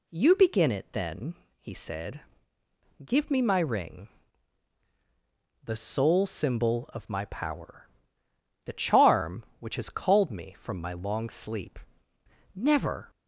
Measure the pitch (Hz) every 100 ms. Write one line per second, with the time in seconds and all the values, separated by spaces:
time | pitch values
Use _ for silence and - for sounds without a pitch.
0 | _ 160 262 381 370 202 147 101 - 110
1 | 85 80 131 170 _ _ - 95 - 80
2 | 85 143 - _ _ _ _ _ _ _
3 | 139 277 - 269 240 190 156 107 85 85
4 | 101 _ _ _ _ _ _ _ _ _
5 | _ _ _ _ _ _ - 110 - -
6 | 147 180 196 - 139 120 117 120 120 120
7 | - 98 101 - 80 80 - - - _
8 | _ _ _ _ _ _ - - - 233
9 | 277 117 82 98 - _ 113 - - -
10 | - 208 165 98 82 - - 95 85 87
11 | 98 110 113 - - 110 - - - _
12 | _ _ _ _ _ 185 254 294 156 73
13 | - _